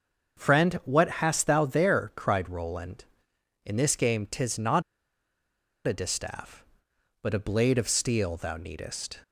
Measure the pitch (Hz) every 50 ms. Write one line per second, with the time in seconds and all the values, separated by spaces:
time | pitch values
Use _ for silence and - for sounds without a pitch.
0 | _ _ _ _ _ _ _ - - - 139 151 170 180 175 - - 131 131 151
1 | 175 175 - - 165 160 156 - - - 147 156 156 135 - 147 175 196 170 113
2 | 101 107 _ - - - 104 95 87 82 90 87 85 82 85 87 87 90 101 -
3 | - _ _ _ _ _ _ _ _ _ _ _ _ - 104 113 143 143 - -
4 | - 120 117 107 104 - - - 131 113 - - 107 113 143 175 - _ _ _
5 | _ _ _ _ _ _ _ _ _ _ _ _ _ _ _ _ _ 131 104 -
6 | 92 87 - - 98 - - - - - - - _ _ _ _ _ _ _ _
7 | _ _ _ _ - 110 104 101 - 107 98 113 117 131 131 120 104 - - -
8 | - 131 117 113 101 87 85 85 - 82 82 82 85 82 80 - - - - -
9 | - - - - - _